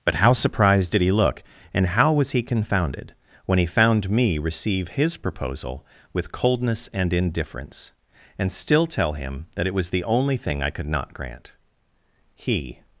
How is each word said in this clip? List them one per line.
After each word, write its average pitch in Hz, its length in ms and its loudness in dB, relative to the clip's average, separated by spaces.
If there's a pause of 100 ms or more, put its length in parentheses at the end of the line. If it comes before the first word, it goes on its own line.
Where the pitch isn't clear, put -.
But 87 120 0
how 101 180 4
surprised 98 580 4
did 101 100 2
he 90 100 4
look, 101 320 2 (300)
and 98 140 2
how 117 260 2
was 147 180 2
he 123 120 0
confounded, 98 680 -2 (320)
when 92 140 4
he 87 60 4
found 110 440 2
me 107 280 2
receive 90 520 -2
his 160 280 -2
proposal 67 680 -6 (280)
with - 180 -4
coldness 123 640 0
and 92 200 0
indifference, 82 800 -4 (460)
and 98 140 -2
still 156 360 2
tell 80 260 -2
him 69 320 -8 (100)
that 92 120 -2
it 95 60 -2
was 95 160 -2
the 90 140 -2
only 127 340 0
thing 71 260 -4
I 71 60 -2
could 73 200 -6
not 76 240 -4
grant - 400 -14 (840)
He 73 460 -4 (180)